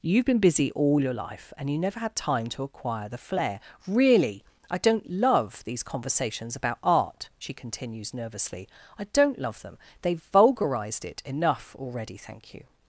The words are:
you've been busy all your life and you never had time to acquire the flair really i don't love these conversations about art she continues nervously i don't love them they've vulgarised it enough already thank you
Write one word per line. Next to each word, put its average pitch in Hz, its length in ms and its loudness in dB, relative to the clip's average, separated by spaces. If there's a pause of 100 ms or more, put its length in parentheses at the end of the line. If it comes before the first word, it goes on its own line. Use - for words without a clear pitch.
you've 202 240 2
been 247 140 4
busy 160 320 4
all 147 300 4
your 131 120 0
life - 440 -10
and 139 120 -6
you 147 80 -2
never 190 220 -2
had 226 160 -6
time 117 340 -2
to - 140 -6
acquire 113 460 -6
the 131 80 -10
flair 135 420 -4 (280)
really 190 580 4 (280)
i 180 40 -4
don't 220 340 2
love 190 540 2
these 120 180 -8
conversations 120 720 -6
about - 280 -4
art 151 440 0 (120)
she - 120 -12
continues 113 640 -10
nervously 110 540 -8 (320)
i 208 120 -6
don't 285 280 4
love 120 220 -6
them 90 160 -16 (240)
they've 175 200 -2 (100)
vulgarised 156 720 4
it - 220 -10
enough 143 500 -2
already 120 400 -8
thank - 380 -18
you - 120 -18 (240)